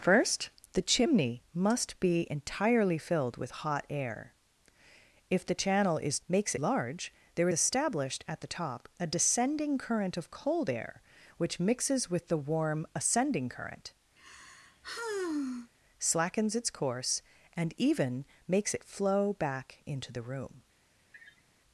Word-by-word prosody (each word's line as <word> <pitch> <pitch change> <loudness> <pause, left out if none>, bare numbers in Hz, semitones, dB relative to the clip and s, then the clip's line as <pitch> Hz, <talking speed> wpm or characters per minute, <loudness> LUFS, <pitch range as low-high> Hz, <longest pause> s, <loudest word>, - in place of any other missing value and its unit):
First, 225 - +5 0.2
the - - +2
chimney 180 - +4
must 205 +8 +1
be 170 -2 +3
entirely 195 - +2
filled 145 -6 -1
with 125 -2 -8
hot 150 -2 -2
air. 135 -7 -6 1.0
If 185 0 +1
the 180 - 0
channel 195 -3 +3
is 145 -2 0
makes 195 +4 +2
large 135 +10 -1 0.2
there 170 +1 +3
established 170 - +2
at 155 - -7
the - - -10
top 170 -2 -6
a 175 - -1
descending 270 - +3
current 205 -8 -2
of 170 - -7
cold 300 +3 -1
air - - -7 0.3
which 170 +1 -2
mixes 240 +5 +2
with 175 -1 -3
the 170 - +2
warm 155 +1 -1
ascending 240 - +2
current, - - -11 2.1
slackens 185 +7 +2
its 235 0 +1
course, 130 - -1 0.3
and 165 -1 -2
even 140 - +1 0.2
makes 195 +4 +2
it - - -5
flow 200 0 +1
back 135 -8 -5
into 135 -4 -7
the 125 - -7
room. 130 +3 -10
175 Hz, 125 wpm, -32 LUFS, 145-215 Hz, 2.1 s, First